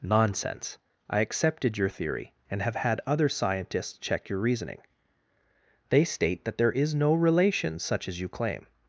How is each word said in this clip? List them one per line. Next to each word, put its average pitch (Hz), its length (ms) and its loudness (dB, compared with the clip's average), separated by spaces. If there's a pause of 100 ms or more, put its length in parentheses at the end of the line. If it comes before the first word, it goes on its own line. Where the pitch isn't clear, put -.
"Nonsense. 104 760 0 (320)
I 104 100 2
accepted 127 560 0
your 98 120 2
theory 73 440 -6 (160)
and 98 140 -4
have 113 100 -2
had 113 320 -2
other 147 240 2
scientists 95 720 -4
check - 300 -4
your 98 100 -2
reasoning. 107 400 -2 (1080)
They 147 160 6
state - 400 -2
that 113 120 -4
there 117 140 4
is 151 240 0
no 147 200 4
relation 165 640 2
such - 280 -4
as 87 100 -6
you 92 120 -4
claim. 98 360 -4 (240)